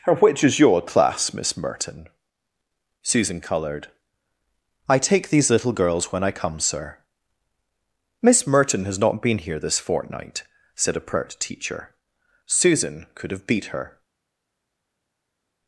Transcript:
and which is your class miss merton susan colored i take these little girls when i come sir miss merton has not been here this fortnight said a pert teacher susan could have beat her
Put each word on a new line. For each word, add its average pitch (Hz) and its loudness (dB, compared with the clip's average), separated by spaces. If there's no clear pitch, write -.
and 175 4
which 151 4
is 131 4
your 98 6
class - 0
miss - -6
merton - -10
susan 95 -2
colored 78 -6
i 135 4
take 190 0
these 147 4
little 117 2
girls 87 0
when 92 -2
i 98 0
come 80 -6
sir 73 -6
miss 240 4
merton 135 2
has 98 -6
not 107 2
been 113 0
here 80 -8
this 76 -4
fortnight - -6
said - -2
a - -4
pert - -6
teacher - -10
susan 85 0
could - -10
have 95 -10
beat 104 -2
her - -10